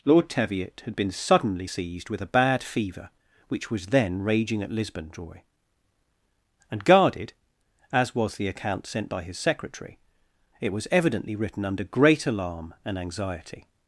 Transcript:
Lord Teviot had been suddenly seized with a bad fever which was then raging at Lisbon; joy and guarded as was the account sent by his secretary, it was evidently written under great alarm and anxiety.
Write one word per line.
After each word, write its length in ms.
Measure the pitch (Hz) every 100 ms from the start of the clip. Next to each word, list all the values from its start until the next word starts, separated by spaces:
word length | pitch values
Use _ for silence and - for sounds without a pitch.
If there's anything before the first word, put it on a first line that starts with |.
Lord 260 | 139 165 170
Teviot 520 | - 107 95 90 -
had 100 | -
been 160 | 107 98
suddenly 560 | - - 185 110 90
seized 440 | 92 - 87 87 -
with 100 | 101
a 60 | 98
bad 360 | 123 131 131
fever 480 | - 127 101 - - _ _ _ _
which 220 | - -
was 160 | 110 90
then 360 | 135 101 92
raging 400 | 101 110 110 110
at 80 | 98
Lisbon; 400 | 110 104 87 78
joy 320 | - 85 95 _ _ _ _ _ _ _ _ _ _ _ _ _
and 140 | 107
guarded 480 | 127 190 160 - 98 _ _ _ _ _ _
as 220 | 127 123
was 220 | 123 110 -
the 120 | 98
account 380 | - 107 98 -
sent 220 | 113 104
by 140 | 95
his 160 | 85 90
secretary, 600 | 165 147 - - - - _ _ _ _ _ _
it 120 | 104
was 160 | 101 -
evidently 440 | 185 165 117 -
written 300 | 104 107 -
under 200 | 98 98
great 420 | 98 123 147 151 143
alarm 480 | 104 90 85 82 -
and 140 | 110 95
anxiety. 680 | 90 98 95 85 - - - _